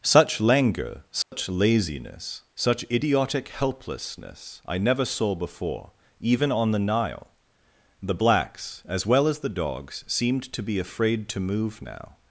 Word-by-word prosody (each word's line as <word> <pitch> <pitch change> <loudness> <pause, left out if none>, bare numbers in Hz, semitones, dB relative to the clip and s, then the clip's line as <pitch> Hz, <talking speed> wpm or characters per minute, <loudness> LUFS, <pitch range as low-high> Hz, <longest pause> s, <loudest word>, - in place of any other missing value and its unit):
Such 150 -6 +7
languor, 120 -2 +3
such - - -2
laziness, 95 - 0
such 120 0 +1
idiotic 135 +1 +1
helplessness 130 -1 -6
I 90 - -3
never 130 +6 +3
saw 105 -4 0
before, 85 0 -6 0.3
even 125 +4 +2
on 115 -2 +2
the 105 - +1
Nile. 105 +2 -1 0.7
The - - -2
blacks, - - +1
as 95 +1 -2
well 130 +6 +5
as 150 -1 0
the - - -3
dogs, 70 +2 -5
seemed 130 +2 0
to 115 - -4
be 100 -2 -2
afraid 110 +3 -1
to 105 - -4
move 105 +3 -3
now. - - -14
115 Hz, 140 wpm, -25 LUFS, 100-130 Hz, 0.7 s, Such